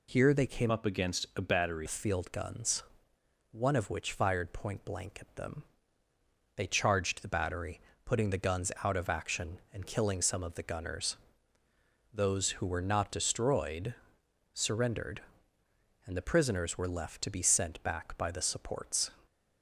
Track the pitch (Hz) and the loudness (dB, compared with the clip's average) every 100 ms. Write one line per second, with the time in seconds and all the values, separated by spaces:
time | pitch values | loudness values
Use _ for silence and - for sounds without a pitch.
0 | - 131 135 143 131 - 120 110 110 95 | 2 6 6 6 2 2 2 2 2 2
1 | 90 90 - - 92 92 87 82 78 - | 0 0 -4 -4 2 2 2 -2 -4 -4
2 | 107 92 - 95 92 104 117 - - - | -2 -2 -2 -6 -6 -4 -2 -2 -4 -20
3 | _ _ _ _ _ 110 127 143 104 - | _ _ _ _ _ 0 2 2 0 -4
4 | - - 101 92 87 - 107 98 - 92 | -4 2 2 4 0 -6 -6 -6 -8 -8
5 | 92 - - - - 151 - _ _ _ | -8 -14 -14 -10 -10 -10 -14 _ _ _
6 | _ _ _ _ _ - 95 - 113 95 | _ _ _ _ _ -6 0 2 4 4
7 | 92 - 98 85 82 87 85 87 - _ | 2 -6 -2 -2 0 -4 -6 -10 -20 _
8 | - 117 107 92 95 90 90 - 101 92 | -2 2 2 2 2 0 -2 -2 0 0
9 | 87 80 - - 82 90 - 101 95 - | 0 -2 -2 -6 -6 -10 -12 -12 -4 0
10 | 104 92 - 98 85 - - 82 82 80 | 2 2 0 0 -4 -6 -6 -6 -4 -4
11 | - - - _ _ _ _ _ _ _ | -6 -6 -16 _ _ _ _ _ _ _
12 | _ 104 98 98 95 - 95 90 92 104 | _ 0 2 2 0 -2 -2 0 2 2
13 | 101 - - - 120 127 73 80 113 - | 2 0 0 2 2 2 0 -4 -6 -8
14 | - _ _ _ _ - - 110 123 110 | -18 _ _ _ _ -4 -2 2 0 0
15 | - 98 - - _ _ _ _ _ _ | -6 -10 -14 -20 _ _ _ _ _ _
16 | - 90 - 170 135 92 85 - 92 87 | -6 -4 4 4 4 2 -2 -2 -2 -2
17 | 78 - - 98 - - 85 85 - 82 | -6 -6 -6 0 4 4 2 -4 -6 -6
18 | - - 85 87 - - - - - - | -8 -4 -4 -2 -4 -4 -6 -8 -4 -2
19 | - - _ _ _ _ | -2 -6 _ _ _ _